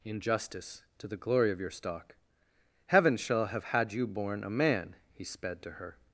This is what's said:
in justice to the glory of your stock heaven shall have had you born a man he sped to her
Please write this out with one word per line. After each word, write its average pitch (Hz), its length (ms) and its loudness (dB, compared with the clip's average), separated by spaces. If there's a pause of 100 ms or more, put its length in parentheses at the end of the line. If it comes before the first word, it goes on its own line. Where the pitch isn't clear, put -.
in 107 160 -4
justice - 640 -2 (140)
to - 100 -10
the 101 100 -6
glory 117 340 4
of 90 80 -4
your 92 100 -4
stock - 460 -8 (720)
heaven 170 280 8
shall 113 300 0
have 104 180 -4
had 113 280 0
you 117 160 -2
born 101 340 -4
a 101 80 -6
man 113 460 0 (160)
he - 120 -14
sped 90 380 -8
to 85 100 -10
her 90 280 -12 (140)